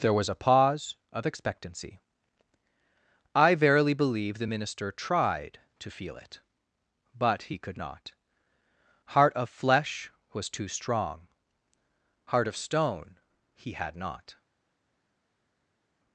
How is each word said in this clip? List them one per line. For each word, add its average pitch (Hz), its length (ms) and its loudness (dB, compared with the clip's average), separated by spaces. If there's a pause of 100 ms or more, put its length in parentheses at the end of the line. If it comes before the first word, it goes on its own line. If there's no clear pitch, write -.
There 110 140 4
was 101 140 0
a 98 60 -4
pause 135 600 2 (160)
of 113 140 -6
expectancy. - 720 -8 (1300)
I 160 180 8
verily 147 400 6
believe 110 460 0
the 113 80 -2
minister 107 460 -6
tried 101 680 -2 (180)
to - 120 -14
feel - 260 -12
it; - 240 -20 (760)
but 117 280 0
he - 160 -8
could 95 200 -10
not. 71 360 -12 (920)
Heart 143 280 4
of 123 160 -4
flesh - 600 0 (200)
was 104 180 -8
too 101 180 -8
strong. 87 580 -4 (1000)
Heart 120 200 0
of 107 100 -6
stone 101 640 -4 (380)
he - 160 -10
had 80 240 -8
not. 87 400 -12 (1800)